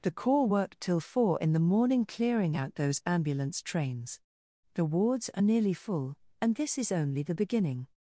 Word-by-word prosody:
The 185 - +1
Corps 260 - +2
worked 200 -3 0
till 175 -3 0
four 235 - +1
in 160 - +2
the 160 - +3
morning 230 +8 +4
clearing 220 -7 0
out 135 -5 -4
those 140 -1 -1
ambulance 150 -5 -1
trains. 125 -7 -5 0.5
The 170 - +1
wards 215 +10 +1
are 200 - +1
nearly 210 -1 +4
full. 155 - -5 0.2
And 225 0 +3
this 300 +4 -2
is 240 -7 -1
only 145 -5 -1
the 170 +4 -4
beginning. 165 - -1
180 Hz, 180 wpm, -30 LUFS, 150-225 Hz, 0.5 s, morning